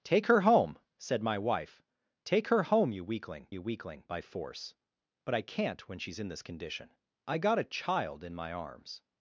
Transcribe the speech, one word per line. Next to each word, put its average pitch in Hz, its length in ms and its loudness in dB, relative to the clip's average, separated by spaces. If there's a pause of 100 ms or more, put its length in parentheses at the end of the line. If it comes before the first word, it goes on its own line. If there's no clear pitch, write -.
"'Take 202 220 4
her 233 160 8
home,' 175 380 6 (180)
said 117 240 -2
my 107 160 0
wife, 101 460 -2 (400)
'take 214 240 2
her 220 160 4
home, 202 280 4
you 95 120 -6
weakling 87 460 -6
you 92 120 -8
weakling, 90 460 -8
by 87 140 -4
force.' - 520 -10 (500)
"'But 127 120 -2
I 110 80 -2
can't - 440 -4
when 92 120 -10
she's 92 200 -8
in 104 100 -6
this 80 120 -8
condition. 82 480 -10 (380)
I 143 100 -2
got 202 220 2
a 147 40 0
child 80 600 -4
in 87 100 -10
my 85 180 -6
arms.' 78 520 -10 (180)